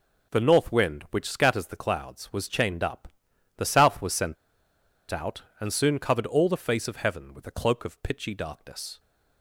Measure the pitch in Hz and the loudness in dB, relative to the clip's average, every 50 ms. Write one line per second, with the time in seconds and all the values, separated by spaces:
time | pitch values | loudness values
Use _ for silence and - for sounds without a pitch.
0 | _ _ _ _ _ _ - 110 113 143 170 160 - - 117 117 104 82 73 73 | _ _ _ _ _ _ -2 2 6 8 6 6 6 4 2 2 2 2 0 -8
1 | - - - 104 - - - - 147 131 - 110 90 - - - - 113 95 76 | -10 -4 -4 -4 -4 -4 -2 2 2 2 2 2 -6 -6 -12 -6 -2 -2 -2 -2
2 | 67 65 - - - - - 98 - - - - 120 101 87 85 92 82 - _ | -4 -12 -16 -18 -16 -8 -6 -6 -6 -4 0 0 0 0 0 -2 -4 -4 -4 _
3 | - - _ _ _ _ _ _ _ _ _ - 104 - - 139 143 139 - - | -18 -20 _ _ _ _ _ _ _ _ _ -6 -4 2 6 6 6 6 4 0
4 | 101 87 - - 95 82 78 _ _ _ _ _ _ _ _ _ _ _ _ _ | -6 -4 -2 -2 -4 -4 -6 _ _ _ _ _ _ _ _ _ _ _ _ _
5 | _ - 92 80 76 98 - - - _ _ _ 107 104 - - 139 147 147 135 | _ -8 -8 -6 -6 -6 -8 -8 -20 _ _ _ -6 -6 -2 0 2 2 0 0
6 | - - 127 117 107 - - 143 170 185 180 - - - 117 117 - - 110 - | 0 0 0 0 0 0 2 2 2 2 0 -2 -2 -2 -2 -2 -2 -6 -8 -2
7 | - 107 90 80 69 67 69 - - - _ - - 117 123 - - - - _ | -2 -2 -2 -4 -16 -16 -18 -16 -16 -10 _ 0 2 2 0 2 -2 -12 -10 _
8 | - - - - - 113 101 95 92 78 73 _ _ - - - - - - - | -6 -6 -6 -6 -6 -8 -6 -6 -8 -8 -8 _ _ -16 -14 -12 -12 -12 -14 -18
9 | _ _ _ _ _ _ _ _ | _ _ _ _ _ _ _ _